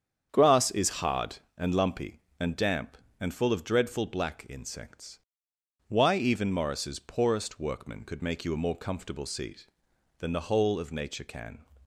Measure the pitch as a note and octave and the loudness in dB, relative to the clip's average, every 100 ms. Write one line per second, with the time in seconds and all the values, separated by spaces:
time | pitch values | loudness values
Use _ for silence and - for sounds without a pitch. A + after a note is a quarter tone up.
0 | _ _ _ - C#3+ C3 - G#2 F#2 - | _ _ _ 6 8 8 6 0 0 0
1 | D#2+ C2+ A#1+ - _ - F2+ F2+ F#2+ - | 0 0 -2 -8 _ -4 2 4 2 0
2 | C2+ - _ _ F2 E2 G#2+ E2 - - | -10 -10 _ _ -4 0 0 0 -4 -16
3 | _ _ F#2 - B2 G#2 - A#2 A#2+ - | _ _ -6 0 2 2 2 2 2 -2
4 | G#2+ F#2 E2 - - C#2 - - - - | -4 -2 -4 -4 -14 -12 -10 -12 -14 -16
5 | - - _ _ _ _ _ _ _ G#2+ | -18 -18 _ _ _ _ _ _ _ 4
6 | D3 F#3+ B2 G#2 G2+ F2+ D2+ C#2 D2 C#2 | 4 4 2 2 0 0 0 -2 -6 -8
7 | - - A#2+ G#2+ - - D2+ B1+ D2 G#1+ | -8 0 2 2 -4 -6 -4 -4 -8 -12
8 | - D#2 E2+ D#2+ E2+ D#2 E2+ E2 - F#2 | -10 -6 -4 -4 -2 0 0 -2 -6 -6
9 | - C#2 C2+ - A#1+ - - _ _ _ | -8 -10 -8 -6 -8 -12 -20 _ _ _
10 | _ _ E2 E2+ - A2 G#2+ G2 D#2 D#2+ | _ _ -4 -4 0 2 2 0 -4 -6
11 | D2 - - C2+ A1+ G1+ - - | -6 -8 -10 -12 -12 -14 -20 -20